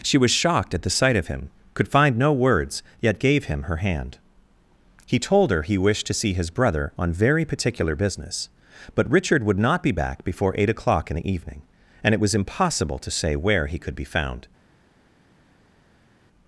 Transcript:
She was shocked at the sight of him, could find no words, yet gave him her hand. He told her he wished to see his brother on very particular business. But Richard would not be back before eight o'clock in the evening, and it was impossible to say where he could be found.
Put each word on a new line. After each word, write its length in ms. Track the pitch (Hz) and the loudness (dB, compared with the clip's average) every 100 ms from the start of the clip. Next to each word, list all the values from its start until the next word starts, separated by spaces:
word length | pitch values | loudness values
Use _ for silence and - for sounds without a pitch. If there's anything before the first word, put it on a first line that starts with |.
She 140 | - 143 | 2 2
was 140 | 120 | 4
shocked 420 | - 170 160 92 | 2 2 0 -2
at 80 | 90 | -4
the 80 | - | -2
sight 260 | - 131 | 2 2
of 120 | 110 82 | 2 -2
him, 220 | 67 69 _ - | -8 -10 _ -14
could 140 | - - | -4 2
find 300 | 143 147 113 | 4 4 4
no 160 | 147 | 2
words, 500 | 139 131 95 69 - - - | 4 4 2 0 -8 -14 -2
yet 200 | 110 104 | 0 2
gave 260 | 127 143 | 2 2
him 180 | - 71 | 0 -6
her 140 | 67 80 | -4 -2
hand. 400 | 98 78 64 - _ _ _ _ _ _ _ _ | -2 -2 -6 -14 _ _ _ _ _ _ _ _
He 140 | - 123 | -2 -2
told 320 | - 196 175 | 4 4 4
her 100 | 85 | 2
he 160 | 80 98 | 0 2
wished 300 | 98 107 - | 2 0 -4
to 60 | |
see 200 | - 107 | -2 -2
his 160 | 92 85 | -2 -2
brother 440 | - 123 78 71 - | 0 0 0 -4 -4
on 160 | 87 | -4
very 320 | 85 113 156 | 2 2 2
particular 500 | 156 143 127 - 82 | -2 -2 -4 -2 -4
business. 540 | 76 101 - - - - _ _ - - | 0 -2 -4 -10 -10 -12 _ _ -20 -4
But 140 | - 117 | 0 4
Richard 340 | 165 - 156 | 2 2 2
would 160 | 104 95 | 2 2
not 240 | 113 175 | 2 0
be 80 | 147 | -2
back 320 | 87 67 67 | -2 -4 -6
before 320 | - 85 95 95 | -8 -2 -2 0
eight 120 | 101 | -2
o'clock 420 | 110 - 92 - | 0 0 0 0
in 60 | |
the 160 | 78 - | -4 -4
evening, 320 | 92 - 71 - _ _ _ | -6 -6 -18 -20 _ _ _
and 120 | 107 | 0
it 60 | 107 | 2
was 140 | 104 | 2
impossible 640 | 101 95 - 185 - 78 69 | 0 -2 -2 -2 0 -4 -4
to 120 | - | -8
say 240 | - 80 | -4 -2
where 320 | 73 90 101 73 | -2 0 0 0
he 120 | 76 | -6
could 160 | - | -8
be 100 | 69 | -10
found. 420 | 69 - 69 62 - _ _ _ _ _ _ _ _ _ _ _ _ _ _ _ _ _ _ _ | -6 -4 -4 -8 -16 _ _ _ _ _ _ _ _ _ _ _ _ _ _ _ _ _ _ _